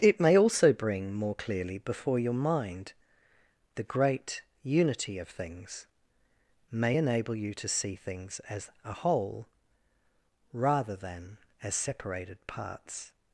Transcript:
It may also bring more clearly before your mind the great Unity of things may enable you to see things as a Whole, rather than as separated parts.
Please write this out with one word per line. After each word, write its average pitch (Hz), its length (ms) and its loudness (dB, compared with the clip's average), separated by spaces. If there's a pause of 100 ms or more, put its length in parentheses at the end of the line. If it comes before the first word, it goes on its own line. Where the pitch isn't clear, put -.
It 208 180 6
may 170 160 8
also 196 380 8
bring 98 400 -2
more 104 220 -2
clearly 92 420 -4
before 127 400 -2
your 120 160 0
mind 123 600 -2 (800)
the 117 80 -4
great 131 580 0 (220)
Unity 135 560 2
of 85 80 -8
things 90 580 -12 (880)
may 117 260 2
enable 120 400 0
you 104 180 -4
to - 140 -8
see 101 280 -4
things 95 520 -10
as 104 220 -8 (160)
a 107 80 -10
Whole, 110 560 -2 (1040)
rather 123 460 0
than 90 400 -12 (260)
as 101 120 -4
separated 92 720 -6
parts. - 680 -12 (200)